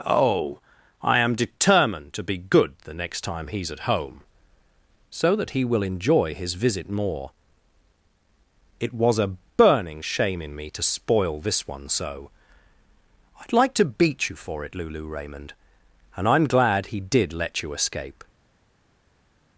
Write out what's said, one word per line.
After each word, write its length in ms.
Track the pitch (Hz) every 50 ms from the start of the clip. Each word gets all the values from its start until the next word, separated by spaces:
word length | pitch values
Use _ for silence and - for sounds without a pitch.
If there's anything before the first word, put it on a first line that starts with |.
| -
Oh, 540 | - - 123 139 120 101 90 78 71 71 - _ _ _ _ _ _ _ _
I 180 | - 120 120 123
am 160 | 120 120 120
determined 760 | 110 120 - _ _ - 190 202 180 151 117 95 78 71 71 -
to 100 | - 90
be 140 | 95 98
good 360 | 90 92 95 - 165 104 76 69 _ -
the 80 | 80 78
next 280 | 82 85 85 - -
time 260 | - 101 87 82 78
he's 240 | 69 - 101 90 78
at 100 | 76 71
home, 400 | - - 113 87 73 67 67 67 - _ _ _ _ _ _ _ _ _ _ _ _ _ _ _ _ _
so 260 | - - - 165 196
that 160 | 220 185 -
he 140 | - 135 127
will 180 | 120 117 107 101
enjoy 500 | 95 92 87 92 127 165 147 87 80 73
his 200 | - 90 87 85
visit 360 | 90 110 127 98 92 78 92
more. 420 | 101 104 104 98 82 71 67 67 _ _ _ _ _ _ _ _ _ _ _ _ _ _ _ _ _ _ _ _ _ _ _ _ _ _ _ _ _ _
It 140 | 120 117 123
was 260 | 113 117 120 113 110
a 160 | 104 95 95 - _ _ _
burning 440 | - 240 196 151 117 92 82 76 78
shame 400 | 80 - - - 117 101 92 87
in 140 | 78 73 73
me 140 | 73 76 78
to 100 | - -
spoil 580 | - - - - _ - 117 107 95 85 76 76
this 280 | 80 107 - - -
one 220 | - 71 69 69 71
so; 420 | - - 92 76 71 69 71 - _ _ _ _ - _ _ _ _ _ _ _ _ _ _ _ _ _ _ _ _ -
I'd 140 | - - -
like 200 | 233 262 262 -
to 100 | - 202
beat 440 | 139 110 - 170 160 135 - - -
you 60 | 82
for 280 | - - - 80 76 73
it, 120 | 71 -
Lulu 300 | 90 85 80 78 78 78
Raymond, 480 | 78 78 73 73 73 73 71 73 73 - _ _ _ _ _ _ _ _ _ _ _ -
and 120 | - 92
I'm 200 | 110 131 160 160
glad 420 | 123 - 127 127 113 101 98 98
he 140 | - 110 101
did 320 | 95 95 - 123 101 76 82
let 300 | 85 85 80 - - -
you 100 | 78 73
escape." 500 | - - - - 82 67 69 - _ - _ _ _ _ _ _ _ _ _ _ _ _ _ _ _ _ _ _ _ _ _ _ _ _ _ _